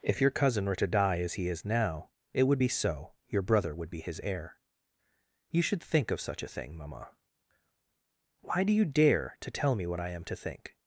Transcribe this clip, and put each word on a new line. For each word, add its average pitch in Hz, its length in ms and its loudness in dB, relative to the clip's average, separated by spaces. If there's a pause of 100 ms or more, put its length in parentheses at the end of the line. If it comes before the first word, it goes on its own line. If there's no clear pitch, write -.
"If - 180 0
your 131 120 4
cousin 117 340 2
were 98 100 0
to 98 120 0
die 95 320 2
as 87 140 -2
he 90 140 -2
is 87 160 -4
now, 101 460 -2 (240)
it 131 100 2
would 135 160 4
be 127 120 2
so. 76 440 -4 (140)
Your 101 140 0
brother 92 340 2
would 82 140 -6
be 82 120 -6
his 80 200 -8
heir." 87 360 -6 (920)
"You 170 120 2
should 175 200 -2
think 135 300 0
of 87 80 -2
such - 240 -6
a - 40 -8
thing, 67 280 -8
mamma." 73 340 -10 (1300)
"Why - 220 -2
do 202 80 2
you 208 140 6
dare 135 540 4
to - 100 -8
tell 135 260 0
me 92 100 -2
what 87 140 -2
I 87 100 -4
am 87 160 -6
to - 100 -4
think? - 400 -12 (100)